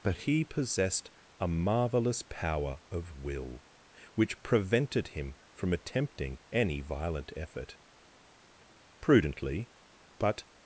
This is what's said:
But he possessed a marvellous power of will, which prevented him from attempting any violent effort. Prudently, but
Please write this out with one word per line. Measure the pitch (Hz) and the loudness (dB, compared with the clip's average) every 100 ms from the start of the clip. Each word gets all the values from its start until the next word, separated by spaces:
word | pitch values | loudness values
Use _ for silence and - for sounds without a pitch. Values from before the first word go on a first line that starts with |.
But | 104 85 | 0 -2
he | - 156 | 0 0
possessed | 156 - 131 - 95 - - - - - | 0 -4 -2 0 0 0 -6 -20 -20 -4
a | 90 | 0
marvellous | 82 92 117 120 123 117 123 | 2 2 2 2 2 0 -2
power | - - 82 76 71 67 - | -8 -6 -2 0 -2 -6 -8
of | 87 87 | -8 -8
will, | 71 69 69 64 60 - - - - - | -8 -6 -6 -8 -12 -16 -20 -20 -20 -6
which | - 110 - | 0 0 0
prevented | - 117 95 117 143 123 - | 2 2 4 2 2 0 -2
him | 78 69 - - | -6 -8 -10 -20
from | - 90 | -4 0
attempting | 87 - 127 143 - 67 65 - | 0 0 -2 -2 -4 -6 -6 -4
any | 117 104 71 | 0 0 -2
violent | 69 71 82 76 69 | -4 -4 -2 -4 -6
effort. | - 78 64 - - - - - - - - - - - - - - | -10 -10 -10 -12 -16 -20 -20 -20 -20 -20 -20 -20 -20 -20 -20 -20 -6
Prudently, | - 131 73 - 69 78 120 - - - - - | 6 6 6 -4 -4 -4 -6 -16 -20 -20 -20 -2
but | 104 - - - | 0 0 -10 -20